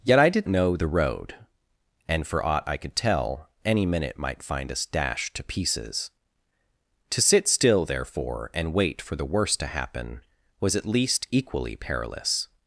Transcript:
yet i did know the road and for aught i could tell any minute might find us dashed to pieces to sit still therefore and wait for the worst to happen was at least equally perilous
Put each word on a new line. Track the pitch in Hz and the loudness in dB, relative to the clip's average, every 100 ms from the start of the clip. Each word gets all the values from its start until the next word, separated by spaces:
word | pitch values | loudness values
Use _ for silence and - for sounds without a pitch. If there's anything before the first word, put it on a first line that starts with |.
yet | - 131 | 6 6
i | 156 | 6
did | 214 202 | 4 2
know | 92 90 87 | 2 4 2
the | 82 | 2
road | 82 69 50 50 - - _ _ _ _ _ - | 2 2 -2 -10 -16 -20 _ _ _ _ _ -4
and | 80 73 | -2 0
for | 85 | -2
aught | 78 76 - | 0 -2 -2
i | 73 | -6
could | - - | -4 -2
tell | 117 82 58 67 - _ | 0 0 0 -6 -12 _
any | 107 110 92 | 0 2 2
minute | 85 69 - | 0 -2 -4
might | 67 64 | -8 -8
find | - 69 65 | -6 -6 -4
us | - - | -6 -4
dashed | 80 67 58 - - | -2 -2 -4 -8 -10
to | |
pieces | - - 87 - 57 - - _ _ _ _ _ _ _ _ _ _ | -8 -4 -4 -4 -6 -8 -10 _ _ _ _ _ _ _ _ _ _
to | - | 2
sit | - 208 - | 4 4 4
still | - 127 101 78 | 4 6 6 2
therefore | 65 64 - 62 57 58 | -4 -4 -6 -6 -8 -6
and | - 82 | -4 0
wait | 90 90 - | 2 0 -2
for | - 73 | -8 -6
the | |
worst | 69 101 101 - | -2 0 0 -2
to | 69 | -4
happen | 71 65 62 58 58 _ _ _ _ | -6 -6 -8 -8 -12 _ _ _ _
was | 98 | 0
at | 92 - | 0 0
least | 123 127 - - | 0 2 -2 0
equally | 127 131 71 60 53 | -2 0 -6 -6 -8
perilous | - 62 58 - - - - _ | -6 -4 -4 -6 -4 -4 -6 _